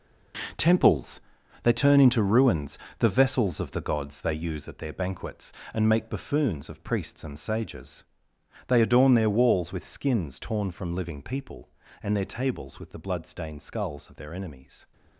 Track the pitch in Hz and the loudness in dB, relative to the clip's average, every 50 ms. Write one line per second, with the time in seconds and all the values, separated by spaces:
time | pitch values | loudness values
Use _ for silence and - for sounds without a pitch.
0 | _ _ _ _ _ _ - - - - - - - 165 180 180 - 110 80 67 | _ _ _ _ _ _ -12 -12 -12 -10 -6 0 4 4 4 8 6 6 6 4
1 | 60 - - - _ _ _ _ _ _ - - - 120 113 - - 143 143 139 | -2 -6 -8 -10 _ _ _ _ _ _ -20 0 0 2 2 4 4 6 6 8
2 | 139 123 - 117 104 98 104 123 135 127 92 76 71 69 - - - - - _ | 6 6 6 4 2 4 4 6 6 4 2 2 -2 -6 -8 -12 -12 -20 -4 _
3 | - 107 90 120 135 131 - 135 110 95 78 - 90 76 - 85 78 - 78 73 | 0 2 4 4 2 4 4 0 0 0 0 -2 -4 -4 -4 -6 -2 -2 -2 -2
4 | 71 71 - - - 87 80 78 82 82 78 76 - - 76 - 82 78 73 - | -4 -6 -10 -4 -2 -2 -2 -2 -2 -4 -4 -4 -6 -10 -10 -8 -10 -10 -4 -4
5 | 92 92 92 - - 78 - _ - - - - - - - 113 107 110 110 113 | -4 -4 -4 -6 -8 -10 -10 _ -14 -14 -14 -14 -18 -6 -2 2 4 4 4 2
6 | - - 110 101 - - 143 151 151 117 82 71 69 - 80 - _ - 120 107 | 0 -4 -8 -8 -4 -2 0 0 2 0 -2 -4 -8 -10 -12 -12 _ -4 -4 -2
7 | 82 - - - - 76 71 71 - - 107 113 113 - - 65 64 - - - | -4 -6 -10 -10 -10 -8 -8 -8 -6 -4 -4 -4 -4 -6 -10 -12 -12 -10 -12 -12
8 | - _ _ _ _ _ _ _ _ _ _ - - - 127 120 113 101 120 123 | -14 _ _ _ _ _ _ _ _ _ _ -20 -2 2 4 4 4 6 6 6
9 | 135 135 127 113 110 107 101 113 123 123 104 92 87 - - 87 - - - - | 6 6 6 4 4 2 2 4 4 4 4 2 0 -4 -6 -6 -4 -4 -6 -2
10 | - 139 127 107 85 71 - - - - 113 107 101 95 85 - 95 85 85 92 | 0 0 0 0 0 -4 -8 -10 -6 -4 -2 -2 -2 -2 -4 -4 -4 -2 -2 -2
11 | 87 78 76 73 - - 123 139 135 - 71 64 62 _ _ _ _ - - - | -4 -4 -6 -10 -8 -6 -6 -6 -6 -8 -12 -14 -14 _ _ _ _ -20 -20 -8
12 | - 104 104 101 95 - - - 131 135 107 85 67 67 - - - - - 82 | -2 -2 0 0 0 -2 -4 -2 -2 -2 -2 -4 -8 -10 -10 -14 -14 -12 -12 -10
13 | - 98 92 87 80 - - - 82 80 78 71 - - - 113 101 85 73 71 | -4 -4 -4 -4 -4 -8 -8 -8 -8 -8 -8 -10 -12 -8 -6 -4 -4 -4 -6 -10
14 | - - 73 - 73 76 82 95 98 85 71 65 - _ - - - _ _ _ | -14 -16 -14 -12 -10 -8 -6 -6 -6 -8 -10 -14 -18 _ -20 -20 -20 _ _ _
15 | _ _ _ | _ _ _